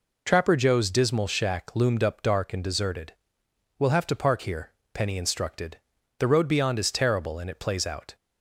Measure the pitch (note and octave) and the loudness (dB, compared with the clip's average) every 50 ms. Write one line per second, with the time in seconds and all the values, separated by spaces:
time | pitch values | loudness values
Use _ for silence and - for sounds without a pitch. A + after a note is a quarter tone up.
0 | _ _ _ _ _ - F#3 F3+ F3+ - F3+ C3+ A#2+ C3 B2+ B2 A2 F#2+ F#2 B2+ | _ _ _ _ _ 4 4 4 6 4 4 4 4 4 4 4 2 2 2 2
1 | B2+ A2+ B2 A2+ G#2 F#2+ - - A2 G2 F#2 F2 _ - - A2+ A#2+ B2+ A#2+ A2 | 2 2 2 -2 -2 -2 -2 -2 -2 -2 -2 -4 _ -6 0 0 2 2 2 2
2 | A2 G#2 - _ - A2+ G#2 G2 F#2+ - - G2 F2+ F#2+ F2+ - G#2 F#2+ F2 E2+ | 0 -2 -2 _ 0 0 0 0 0 -4 -6 -6 -4 -4 -2 -2 -2 -4 -4 -6
3 | D#2+ - - _ _ _ _ _ _ _ _ _ _ _ _ _ C#3 B2+ C#3+ F3 | -12 -14 -20 _ _ _ _ _ _ _ _ _ _ _ _ _ 0 2 2 0
4 | E3+ - C#3 - - C#3 B2+ - - G2+ F2 D#2 D2 _ _ _ _ _ _ - | 0 -2 -6 0 0 0 0 0 -4 -8 -8 -8 -10 _ _ _ _ _ _ -4
5 | A2 G2+ F#2+ F#2 F2 - - - F#2 E2 _ - F2 D#2+ - _ _ _ _ _ | -4 -2 -2 -4 -4 -4 -4 -4 -6 -6 _ -10 -12 -12 -12 _ _ _ _ _
6 | _ _ _ _ C3 B2 D3 D#3+ E3+ C#3 D3+ C#3+ C#3 C3 B2 A2 G2+ - - - | _ _ _ _ 0 2 4 2 2 2 0 0 0 0 -2 -2 -2 -2 -2 0
7 | C3+ B2 A2 F#2+ D#2 E2 D#2 E2+ F2 F#2 - _ - A2 G2 F2+ - E2+ D2+ - | 0 2 0 0 -2 -6 -8 -8 -8 -10 -10 _ -4 -4 -2 -2 -4 -6 -6 -10
8 | - - - _ _ _ _ _ | -14 -18 -20 _ _ _ _ _